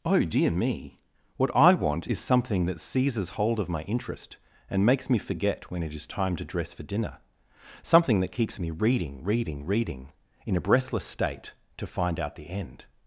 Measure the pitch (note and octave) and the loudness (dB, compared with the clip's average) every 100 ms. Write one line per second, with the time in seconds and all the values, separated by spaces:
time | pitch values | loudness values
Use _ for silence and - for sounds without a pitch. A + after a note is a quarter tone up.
0 | D#3 F#3 F2 A#2 D#3+ E2+ B2 D#2+ D2+ _ | 2 2 4 2 2 2 0 -2 -8 _
1 | _ _ _ - C3 A#2+ D#3 F3 E2+ D2+ | _ _ _ -2 2 6 6 6 2 0
2 | - G#2 - B2+ A#2+ F#2+ E2+ - - C3 | -2 -4 2 2 2 0 0 -2 -2 0
3 | C3+ A2+ F2 - G#2+ A2 F2+ D#2+ D#2 A#2 | 0 0 -4 -2 -2 0 -2 -4 -2 -4
4 | - E2 - - _ _ - G2 G#2 C3+ | -4 -10 -12 -18 _ _ -4 2 4 2
5 | - A#2+ - F2 G2 - - F2 D#2+ D2+ | 2 0 0 0 0 -2 -6 -4 -4 -4
6 | - - F#2+ F2+ D#2+ F2+ E2 - D2+ G2+ | -8 -2 -2 -2 -4 -4 -4 -8 -6 -4
7 | F#2 - _ _ _ _ - - - E3+ | -4 -8 _ _ _ _ -20 -16 4 4
8 | D#3+ G2+ F#2 - A2 - E2 E2 G#2+ B2+ | 6 2 2 -2 -4 -2 -6 0 0 0
9 | D2+ C#2 E2+ A#2 F2+ C#2+ D2 G#2+ G2 C2+ | -2 -4 -2 0 0 -4 -2 0 0 -6
10 | C2 _ _ _ - F2+ F#2+ B2+ B2+ A2 | -12 _ _ _ -2 0 4 2 4 -4
11 | - - E2 C#2+ - - _ - G2+ - | -4 -4 -4 -4 -14 -20 _ -10 -8 -2
12 | F2 E2 D2+ - D2+ F#2+ E2 C2 - _ | -2 -2 -4 -8 -8 -8 -8 -12 -20 _